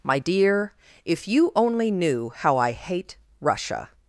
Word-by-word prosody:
My 135 +1 +1
dear, 195 +7 +2 0.3
if 170 +3 -3
you 320 - +4
only 230 -1 +2
knew 135 - -1
how 145 +1 +2
I 120 -1 +2
hate 180 - -8 0.2
Russia... - - -2
180 Hz, 145 wpm, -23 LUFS, 135-210 Hz, 0.3 s, you